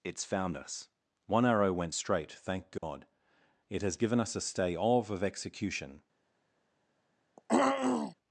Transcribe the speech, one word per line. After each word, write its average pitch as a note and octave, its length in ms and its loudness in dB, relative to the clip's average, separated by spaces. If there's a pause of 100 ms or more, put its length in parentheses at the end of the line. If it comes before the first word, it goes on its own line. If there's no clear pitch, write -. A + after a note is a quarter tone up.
"It's F2 220 -8
found F#2 320 -2
us. - 320 -12 (380)
One A2+ 180 4
arrow G#2 280 6
went F2 200 -2
straight, F2 400 -2
thank - 400 -6
God! D2 340 -10 (640)
It F#2+ 140 -4
has F#2+ 140 -2
given A#2 240 2
us - 160 -4
a F#2 40 -2
stay F2+ 360 -2
of A2 340 2
of F#2+ 140 -2
execution. E2+ 800 -6 (2250)